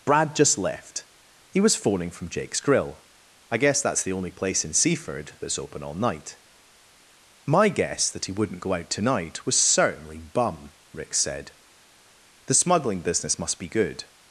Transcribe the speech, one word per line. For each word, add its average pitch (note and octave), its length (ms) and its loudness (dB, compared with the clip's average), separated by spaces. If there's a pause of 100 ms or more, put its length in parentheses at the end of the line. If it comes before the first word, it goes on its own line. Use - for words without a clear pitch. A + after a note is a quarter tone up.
"Brad D3+ 300 4
just - 220 4
left. - 480 -6 (460)
He F#3+ 80 2
was G#3 160 4
phoning F2+ 360 0
from - 180 -10
Jake's C2+ 300 -6
Grill. E2+ 440 0 (460)
I A#2 80 0
guess C#3 240 2
that's D#2+ 220 0
the F#2+ 100 -2
only F#2 180 -4
place F#2+ 320 -2
in D#2+ 100 -8
Seaford D2+ 640 -2
that's C#2+ 200 -6
open C#2+ 240 -10
all D2 100 -10
night." F2 440 -4 (1080)
"My F#3+ 240 6
guess F2 400 0
that - 160 -8
he G2 60 -8
wouldn't F#2+ 300 -2
go F#2+ 120 -2
out E2+ 160 -4
tonight G2+ 560 -2
was C3 140 2
certainly D#2 580 2
bum," D#2+ 560 -2 (200)
Rick D2+ 200 -10
said. - 380 -4 (920)
"The C#3 80 0
smuggling C3+ 480 2
business E2 360 -2
must - 220 -6
be F#2 80 -8
good. E2+ 380 0 (240)